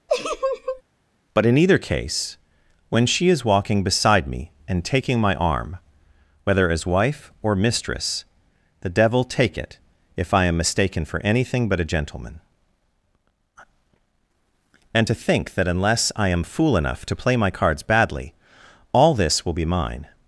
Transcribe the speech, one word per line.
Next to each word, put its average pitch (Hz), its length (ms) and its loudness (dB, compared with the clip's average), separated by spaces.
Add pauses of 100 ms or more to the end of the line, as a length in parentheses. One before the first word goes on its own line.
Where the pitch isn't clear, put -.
(1300)
But 107 120 2
in 120 120 4
either 175 220 4
case, - 580 -6 (520)
when 117 180 2
she 180 220 0
is 160 160 0
walking 101 380 2
beside 95 440 2
me, 64 240 -10 (160)
and 90 180 -2
taking 131 340 0
my 98 160 2
arm, 76 440 -4 (680)
whether 95 260 2
as 82 160 -2
wife 104 460 -2 (100)
or 107 140 0
mistress, - 680 -4 (580)
the - 80 -6
devil 110 360 2
take - 320 -2
it, - 220 -4 (360)
if - 180 -2
I 95 120 4
am 87 100 2
mistaken 87 480 0
for 87 220 -6
anything 123 420 0
but 92 140 0
a 85 40 0
gentleman 76 540 -6 (2500)
And 113 160 2
to 117 80 0
think - 400 -2
that 90 140 0
unless 98 480 0
I 101 120 0
am 87 140 0
fool 151 340 0
enough 65 300 -2
to - 100 -6
play 127 200 0
my 101 140 2
cards 80 320 -2
badly, 95 520 0 (580)
all 147 220 6
this 87 300 0
will 87 80 -4
be 80 120 -2
mine 73 440 -2 (200)